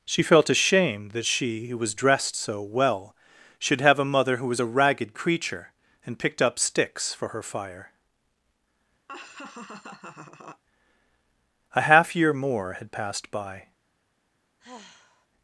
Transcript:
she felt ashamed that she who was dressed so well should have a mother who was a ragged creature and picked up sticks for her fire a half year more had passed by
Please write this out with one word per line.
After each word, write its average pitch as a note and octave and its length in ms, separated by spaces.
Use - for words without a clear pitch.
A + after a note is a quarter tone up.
she - 180
felt D#3 260
ashamed B2 640
that A#2 140
she A2+ 420
who A#2+ 100
was A2 180
dressed C3+ 420
so G#2 280
well G#2 520
should C3 220
have C#3+ 180
a C#3 60
mother C3+ 320
who B2+ 100
was A#2+ 140
a B2 60
ragged B2 480
creature D#3+ 600
and A#2+ 140
picked - 220
up B2 180
sticks - 540
for - 160
her A2+ 140
fire G2 480
a B2+ 80
half D#3 340
year D#3+ 160
more B2 420
had A2 180
passed - 380
by G2 360